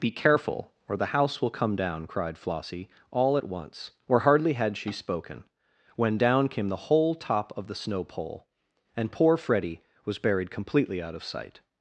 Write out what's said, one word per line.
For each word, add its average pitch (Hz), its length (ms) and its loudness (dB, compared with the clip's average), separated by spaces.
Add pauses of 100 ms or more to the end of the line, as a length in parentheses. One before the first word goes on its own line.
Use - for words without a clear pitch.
"Be 117 100 0
careful, - 600 0 (160)
or 98 80 -2
the 95 180 -2
house 143 260 0
will 123 80 0
come 107 280 0
down!" 85 300 -4
cried 82 340 -6
Flossie, 87 500 -8 (220)
all 131 260 2
at 143 80 0
once, 87 480 -10 (160)
or 120 140 6
hardly 151 320 6
had 110 240 0
she 104 160 -6
spoken 80 500 -8 (540)
when 110 200 2
down 127 300 4
came 104 220 -2
the 95 80 -2
whole 160 380 2
top 107 420 -2
of 98 100 -8
the 98 80 -8
snow 95 300 -4
pole - 420 -10 (480)
and 110 160 -2
poor 160 260 4
Freddie 87 440 0 (240)
was 104 140 -4
buried 95 320 0
completely 101 520 -2
out 82 120 -10
of 80 100 -12
sight! - 360 -12 (200)